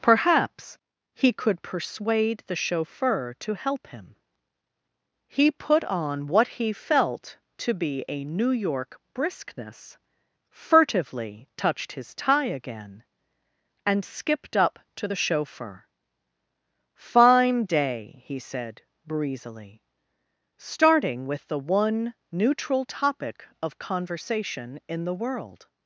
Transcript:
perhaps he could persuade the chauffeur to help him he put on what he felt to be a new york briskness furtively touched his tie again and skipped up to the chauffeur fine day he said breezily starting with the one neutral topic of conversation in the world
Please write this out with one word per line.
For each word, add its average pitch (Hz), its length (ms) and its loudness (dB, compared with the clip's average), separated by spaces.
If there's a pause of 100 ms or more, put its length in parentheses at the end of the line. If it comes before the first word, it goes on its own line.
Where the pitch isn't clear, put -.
perhaps 226 760 2 (340)
he 254 180 4
could 202 300 -2
persuade 220 840 -2
the 190 80 -4
chauffeur 165 840 -2
to - 140 -6
help 269 340 -4
him 98 280 -16 (1120)
he 294 240 4
put - 340 0
on 147 420 -4
what 202 320 2
he 220 140 -2
felt 202 640 -2 (220)
to 240 140 -2
be 151 360 -4
a 143 160 -6
new 180 240 0
york 180 500 -4 (140)
briskness - 840 -8 (520)
furtively 131 1040 2
touched - 360 -2
his - 240 -12
tie 277 360 0
again 110 520 -10 (840)
and 202 180 2
skipped - 540 -4
up 185 220 4 (160)
to - 120 -6
the 190 140 -4
chauffeur 123 640 -4 (1080)
fine 247 720 6
day 127 580 -2
he 135 160 -6
said 117 420 -10 (240)
breezily 123 760 -6 (760)
starting 226 680 2
with 143 220 -6
the 147 120 -4
one 214 540 0 (180)
neutral 262 540 0
topic - 600 -4 (180)
of 160 160 -6
conversation 175 1080 -6
in 165 180 -4
the 180 100 -2
world 185 520 -8 (180)